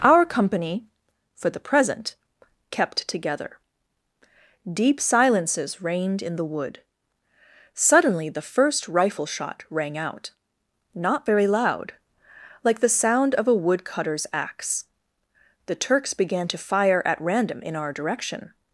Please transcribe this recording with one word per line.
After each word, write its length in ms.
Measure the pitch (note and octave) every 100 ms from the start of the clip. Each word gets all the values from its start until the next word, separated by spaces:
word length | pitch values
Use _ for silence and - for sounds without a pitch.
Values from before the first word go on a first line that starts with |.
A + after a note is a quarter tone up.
Our 240 | B3+ E4
company, 600 | E4 B3+ G3 F#3+ E3 F#3+ - _ _ _ _
for 160 | _ F3
the 80 | -
present, 560 | - F#3+ F3+ - - _ _ _ _ _ _
kept 360 | - F#3 - -
together. 520 | F3 D#3+ D3 - - _ _ _ _ _ _ _ _ _ _ G3
Deep 280 | E3+ B3 C#4+
silences 800 | - A#3 B3+ G#3+ E3 - C#3+ -
reigned 400 | E3+ F3+ F#3+ G3
in 140 | - E3+
the 80 |
wood. 360 | D#3+ D3+ C3+ - _ _ _ _ _ _ _ - _
Suddenly 560 | - - D#4 E4 E3+ D#3
the 120 | D3+
first 460 | - - C#4+ D4 -
rifle 380 | F3 G3 - D3
shot 380 | - C#3+ - -
rang 280 | D#3+ D3 D3+
out, 340 | D#3 - - _ _ _ _ _ _
not 320 | F3+ F3 D4 -
very 200 | G#3 G3+
loud, 480 | G#3 A3+ E2+ - - _ _ _ - - -
like 160 | A#3 A3+
the 80 | A#3
sound 460 | - A3+ B3 C#4
of 120 | C4 A3+
a 80 |
woodcutter's 720 | A3 E3 F#3 - - D#3+ D3+ -
axe. 540 | D3+ - - - - - _ _ _ _ _ _ _ -
The 100 | E3+
Turks 380 | - C4+ C#4
began 340 | - F#3 F#3 F3
to 100 | -
fire 440 | - G3 G3 F#3
at 160 | - E3
random 420 | E3 A3 A3 A#2+
in 140 | E3 D#3+
our 160 | D3
direction. 600 | C#3+ D3+ B3 - - - _ _